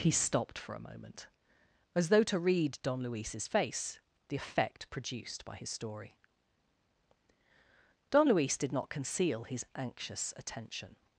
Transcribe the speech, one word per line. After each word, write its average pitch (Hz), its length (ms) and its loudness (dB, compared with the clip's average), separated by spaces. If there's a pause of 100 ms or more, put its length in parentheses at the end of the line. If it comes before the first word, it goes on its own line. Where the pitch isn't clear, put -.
He 165 80 6
stopped - 480 2
for - 160 -10
a 110 60 -8
moment, 113 480 -14 (640)
as 175 160 2
though 214 140 10
to 202 160 2
read 170 420 4
Don 127 220 -2
Luis's 113 440 -6
face - 520 -2 (300)
the 143 60 -4
effect - 560 -2
produced - 540 -8
by 104 140 -12
his 113 140 -10
story. 107 440 -8 (2000)
Don 294 180 8
Luis 170 300 4
did 131 160 -2
not 131 160 0
conceal 135 560 -2
his 123 200 -6 (120)
anxious - 580 -8
attention. 110 640 -12 (220)